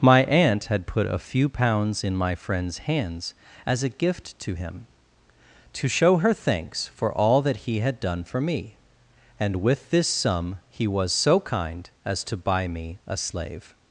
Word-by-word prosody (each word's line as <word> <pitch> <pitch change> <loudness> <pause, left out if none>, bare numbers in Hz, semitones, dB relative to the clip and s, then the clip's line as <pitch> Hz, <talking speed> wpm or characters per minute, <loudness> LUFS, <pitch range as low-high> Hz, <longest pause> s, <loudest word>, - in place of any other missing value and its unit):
My 130 0 +10
aunt 140 -7 +4
had 105 -6 -2
put - - 0
a - - -2
few 135 +3 +1
pounds 105 -6 +1
in 95 -2 -1
my 90 -1 0
friend's 90 -1 -4
hands 90 - -3 0.3
as 125 +2 +1
a 135 - +1
gift 175 +9 -3
to 100 - -6
him, 85 -1 -9 0.9
to - - -2
show 175 +8 +6
her 220 +6 +4
thanks 85 - -2
for - - -1
all 115 +6 +5
that 140 -2 0
he 115 -3 -3
had 125 +1 -1
done 85 -2 -3
for 105 +9 -5
me, 140 -7 -3 0.6
and 100 -3 -1
with 130 +3 +1
this 170 -1 +4
sum 90 0 0
he 115 - -3
was 95 -3 0
so 150 - +5
kind 85 - -5 0.2
as - - -2
to - - -5
buy 95 +1 0
me 85 +2 -9
a - - -5
slave. - - -6
105 Hz, 180 wpm, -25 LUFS, 90-135 Hz, 0.9 s, My